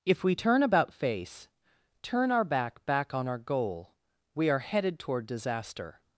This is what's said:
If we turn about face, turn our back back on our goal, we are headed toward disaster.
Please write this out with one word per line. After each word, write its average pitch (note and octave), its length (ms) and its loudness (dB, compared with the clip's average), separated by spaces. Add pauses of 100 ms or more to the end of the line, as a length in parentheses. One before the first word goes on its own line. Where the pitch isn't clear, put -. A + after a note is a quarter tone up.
If F#3 200 2
we F#3 100 4
turn A#3 300 2
about G3 320 4
face, G#2 560 -4 (540)
turn B3+ 280 0
our A#3 140 2
back C3 400 -2
back C#3+ 280 0
on C3 140 -2
our B2 120 -4
goal, A#2 580 -4 (360)
we D#3 160 0
are C#3 120 2
headed F#3+ 360 -2
toward B2 300 -4
disaster. A2+ 720 -6 (180)